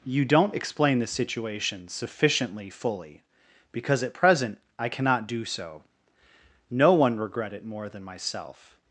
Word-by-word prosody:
"You 135 +1 0
don't 160 +9 +5
explain 145 -4 +1
the 115 - -1
situation 105 -6 -4
sufficiently 120 - -1
fully." 95 -7 -7 0.5
"Because 130 +2 0
at 130 - -4
present 155 - +4 0.2
I 120 0 -3
cannot 125 -2 0
do 115 0 -5
so. 80 -6 -8 0.9
No 140 +9 +6
one 135 -9 +4
regret 110 0 -5
it 100 +2 -13
more 105 -2 -9
than 100 -1 -15
myself. 95 -1 -9
115 Hz, 140 wpm, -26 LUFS, 105-135 Hz, 0.9 s, No